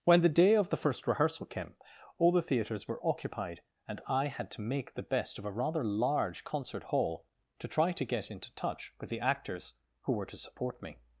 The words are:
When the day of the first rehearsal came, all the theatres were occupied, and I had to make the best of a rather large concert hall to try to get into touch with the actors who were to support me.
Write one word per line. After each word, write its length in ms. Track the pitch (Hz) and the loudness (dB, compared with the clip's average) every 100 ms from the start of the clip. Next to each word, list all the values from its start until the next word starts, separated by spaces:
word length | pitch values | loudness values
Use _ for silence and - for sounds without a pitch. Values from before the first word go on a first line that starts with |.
When 180 | - 175 | 8 6
the 80 | 165 | 8
day 260 | 147 190 | 6 6
of 140 | 214 196 | 6 4
the 80 | 147 | 0
first 280 | 151 123 | 0 0
rehearsal 400 | - - 156 - | -2 2 2 0
came, 300 | - - 85 _ - - - _ | -8 -8 -8 _ -20 -20 -20 _
all 140 | 170 | 4
the 100 | 175 | 4
theatres 460 | - 123 107 107 - | 2 0 2 -4 -4
were 120 | 113 | -4
occupied, 560 | 165 - - - 92 85 _ _ - | -2 -2 -6 -6 -6 -8 _ _ -10
and 140 | 107 - | -10 -2
I 200 | 135 143 | -2 -2
had 220 | - 107 | -4 -8
to 100 | - | -6
make 320 | 107 139 - | -4 -4 -4
the 100 | - | -10
best 340 | - 127 104 - | -2 -2 0 -6
of 80 | |
a 60 | 101 | -6
rather 320 | 98 139 165 | -2 -2 0
large 600 | 113 104 123 147 98 85 | 0 2 2 2 -2 -4
concert 420 | - 147 131 101 | -6 -4 -4 -8
hall 420 | - 139 92 82 _ _ _ _ | -2 0 0 -2 _ _ _ _
to 80 | - | -4
try 240 | - 175 | 0 0
to 140 | 175 | 0
get 260 | 127 113 - | -2 -2 -2
into 220 | 95 - | -8 -10
touch 380 | - 156 90 - _ | -6 -4 -4 -12 _
with 120 | 98 | -6
the 80 | 113 | -2
actors 540 | 123 139 - 90 - _ _ _ | 0 -2 -4 -6 -6 _ _ _
who 120 | - | -2
were 120 | 110 | -2
to 120 | 98 104 | -2 -6
support 440 | - - 127 - | -8 -4 -6 -4
me. 160 | 80 - _ _ | -12 -12 _ _